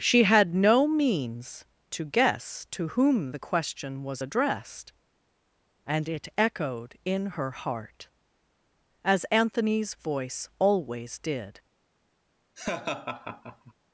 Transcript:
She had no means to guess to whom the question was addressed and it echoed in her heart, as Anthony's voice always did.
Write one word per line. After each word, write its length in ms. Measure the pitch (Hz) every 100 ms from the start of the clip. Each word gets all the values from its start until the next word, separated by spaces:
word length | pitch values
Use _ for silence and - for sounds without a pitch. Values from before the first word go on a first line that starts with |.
She 220 | - 240
had 320 | 190 214 190
no 320 | 180 196 240 302
means 760 | 311 277 175 120 117 127 - - _ _
to 140 | -
guess 600 | 151 214 247 110 - - -
to 180 | - -
whom 440 | - 277 254 135
the 80 | 139
question 640 | - 175 156 - 139 135
was 220 | 135 131
addressed 720 | 135 226 277 117 - - - _ _ _ _ _ _ _ _ _ -
and 200 | 156 151
it 200 | 160 - -
echoed 580 | 220 - 147 120 120 -
in 240 | 185 190 196
her 220 | 170 135
heart, 600 | 131 156 117 110 _ - _ _ _ _ _ _ _ _ _
as 200 | 190 196 -
Anthony's 640 | 220 226 - 214 220 214 -
voice 540 | 160 139 131 - - _
always 580 | 196 202 123 120 117 -
did. 440 | 165 135 101 - _ _ _ _ _ _ _ _ _ - - 165 - 143 - 127 - - 123 - 120 _ _